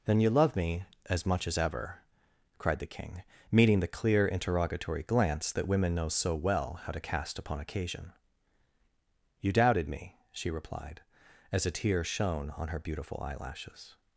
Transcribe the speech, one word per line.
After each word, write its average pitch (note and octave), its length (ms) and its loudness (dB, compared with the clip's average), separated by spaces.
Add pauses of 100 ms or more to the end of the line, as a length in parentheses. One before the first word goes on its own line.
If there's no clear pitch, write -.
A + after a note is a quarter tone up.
"Then A2 140 4
you A2 100 6
love C#3+ 260 4
me E2+ 300 0 (220)
as E2+ 180 0
much F2+ 220 2
as E2 120 -2
ever!" D#2 400 -4 (580)
cried D#2+ 220 0
the - 80 -8
king, - 360 -10 (280)
meeting G#2+ 280 8
the E2+ 80 0
clear, G#2 380 2
interrogatory F2 800 -2
glance F2+ 480 0
that - 180 -2
women F#2+ 260 2
know E2 140 0
so E2+ 260 -2
well D#2 500 -2
how - 80 -8
to D#2+ 80 -6
cast - 380 -6
upon D#2+ 220 -6
occasion. F2 520 -8 (1300)
"You G2 120 0
doubted G2+ 360 4
me," D#2 280 -10 (140)
she - 200 -6
replied, D#2 520 -8 (480)
as F#2+ 160 0
a F2 60 0
tear F2+ 320 0
shone D#2 460 -2
on D#2+ 180 -6
her D#2 120 -4
beautiful D2+ 400 -8
eyelashes. - 760 -12 (220)